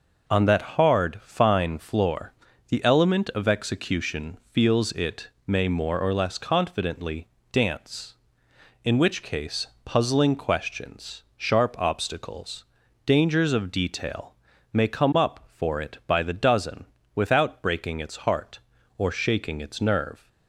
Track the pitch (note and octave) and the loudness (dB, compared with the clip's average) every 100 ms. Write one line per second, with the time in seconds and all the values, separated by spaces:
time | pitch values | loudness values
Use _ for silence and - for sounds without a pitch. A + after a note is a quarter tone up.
0 | _ _ _ G#2 G2+ G#2 - - D#3+ A#2 | _ _ _ 4 4 4 2 2 4 4
1 | F2+ F2+ - - A2+ G2 E2+ D#2+ - G#2+ | 2 -6 -18 2 4 4 0 -4 -4 0
2 | F#2 D#2 - _ _ _ _ A#2+ A#2+ C#3+ | 0 0 -10 _ _ _ _ 0 4 4
3 | F3 F#3 G3 G#2 G#2 G#2 - F#2+ - F2+ | 4 2 -2 -2 0 0 -2 -8 -2 -2
4 | - D#2 D#2 - _ - A2+ A2+ G#2+ - | -2 -6 -8 -12 _ 2 4 2 0 -4
5 | E2 - - _ - G2 F#2 F2 D#2+ F2 | -6 -6 -20 _ -2 0 2 0 -2 -2
6 | F#2+ G2 F#2 - - E3+ F3+ - F2 D#2+ | 0 0 -2 -4 -2 0 0 -4 -4 -4
7 | E2+ D#2+ - _ _ A#2+ G2+ D2 - - | -8 -8 -12 _ _ -2 0 -4 -12 -16
8 | - _ _ _ _ _ - _ A#2+ A#2+ | -16 _ _ _ _ _ -20 _ 0 2
9 | F3 - - D2+ D2+ - - _ - A#2+ | 2 0 -8 -8 -6 -10 -10 _ -2 0
10 | A#2+ C3+ C#3+ C#3 - E2 - - - - | 2 2 2 0 -2 -2 -2 -10 -14 -16
11 | - - _ _ - A2 A#2+ - E2+ E2 | -18 -18 _ _ 0 2 2 0 -2 -2
12 | - D#2 - E2+ F2+ - _ _ _ _ | -8 -8 -12 -14 -14 -16 _ _ _ _
13 | - C#3 E3 D#3+ D#3+ B2 F#2+ F#2 F2 - | 2 4 4 2 2 0 0 -2 -2 -2
14 | C#2+ - - _ _ _ _ A2+ A2 - | -8 -10 -14 _ _ _ _ 0 0 2
15 | C#3 D#3+ D3 - - _ E2 D2+ D2 - | 2 4 0 -4 -20 _ -4 -2 -6 -14
16 | - E2+ E2+ F2+ C3 A#2 E2 - - _ | 0 0 0 0 2 2 0 -12 -20 _
17 | _ - G2+ C3 D3+ - F#2+ E2+ F2 D#2+ | _ -2 2 4 2 -2 -2 -2 -4 -8
18 | D2+ - - E2 - - _ _ _ - | -8 -4 -2 -2 -4 -20 _ _ _ -4
19 | F#2+ - - A2 - D2+ D2 - G#2+ F#2+ | -4 -2 -2 -2 -4 -8 -10 -2 0 0
20 | C2+ - _ _ | -2 -12 _ _